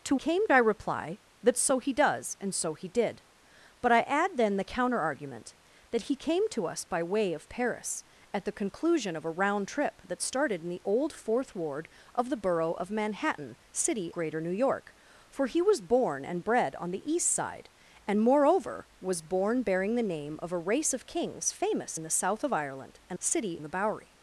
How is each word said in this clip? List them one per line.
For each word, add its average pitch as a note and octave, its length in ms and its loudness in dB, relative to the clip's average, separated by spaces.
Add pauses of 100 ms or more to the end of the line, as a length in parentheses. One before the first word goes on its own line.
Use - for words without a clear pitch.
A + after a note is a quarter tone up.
To C#4+ 100 2
came E4+ 340 2
I C4+ 80 8
reply F#3+ 600 0 (240)
that A#3 160 4
so C4+ 200 2
he C4 140 -2
does A3 480 0
and G3 140 -4
so D#3+ 200 -2
he F#3 140 -10
did; E3 340 0 (580)
but A#3+ 120 4
I A#3 80 8
add E4 360 0
then G#3 220 2
the F#3+ 60 -2
counter B3 340 0
argument C#3 560 -6 (360)
that A#3 120 -2
he C#4 140 -2
came F4+ 340 0
to F#3+ 160 -2
us D#3 180 -6
by E3+ 180 -2
way F#3+ 300 2
of D3+ 160 -8
Paris, - 560 -4 (300)
at G3+ 100 -2
the G3+ 80 -4
conclusion G#3 640 0
of D3+ 100 -6
a E3 40 0
round G3 380 0
trip - 380 -4
that - 160 -6
started B3+ 400 -2
in E3+ 60 -6
the F3 160 -6
old C4 280 2
Fourth A#3+ 420 -2
Ward D#3 340 -6 (260)
of B3 160 0
the C#4 60 0
Borough E3+ 380 2
of F#3 160 -6
Manhattan, G#3+ 680 -4 (160)
city G#3+ 400 -2
Greater D#3+ 280 -4
New E3 100 -4
York; G3 440 -2 (360)
for C#4 160 0
he D#4+ 160 2
was F#4+ 180 4
born E3+ 460 2
and F3 180 -4
bred G#3+ 320 2
on F3 160 -6
the G3+ 200 -4
East E4+ 180 2
Side - 400 -4 (380)
and, G#3 120 4
moreover, C#4+ 680 4 (120)
was F3+ 220 -2
born F#3+ 400 0
bearing G3 340 0
the A#3+ 60 0
name D#3 400 -4
of F3 100 -6
a F3+ 60 -2
race G#3+ 360 0
of B3 120 -8
kings G#3+ 460 -4
famous F4 460 -2
in D#3+ 80 -8
the D#3+ 60 -10
south G3 340 0
of C4+ 100 -2
Ireland C3+ 460 -6 (100)
and F3+ 100 -8
city G3 420 -2
the D3+ 80 -10
Bowery. F#3+ 420 -4 (100)